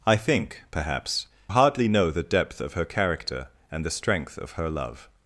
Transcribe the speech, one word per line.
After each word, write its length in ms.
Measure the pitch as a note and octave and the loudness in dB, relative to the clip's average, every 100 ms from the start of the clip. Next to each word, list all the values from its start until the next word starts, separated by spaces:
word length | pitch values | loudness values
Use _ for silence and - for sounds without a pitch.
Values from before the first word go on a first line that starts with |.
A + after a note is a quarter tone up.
I 100 | - | 4
think, 480 | G#2+ - C3 C#2+ - - | 2 4 0 0 -12 -8
perhaps, 560 | - D#2 C2 - - - _ - | -6 -4 -4 -4 -8 -8 _ 0
hardly 380 | A#2 C#3+ C#3 A#2 | 4 4 4 4
know 240 | G#2+ E2+ | 4 4
the 100 | D#2+ | 0
depth 400 | D#2+ G2 D#2 - | 2 2 2 -4
of 120 | C#2+ | -6
her 120 | F2 E2 | -4 -4
character 640 | - F#2+ D#2+ - C2 C2+ _ _ | 0 0 -2 -6 -8 -10 _ _
and 120 | D#2 | -6
the 60 | D#2+ | -6
strength 480 | - - F#2 C#2+ - | -4 -2 -2 -4 -10
of 140 | - | -10
her 180 | - E2 | -6 -4
love." 400 | D2+ B1+ A1+ - _ | -4 -6 -10 -20 _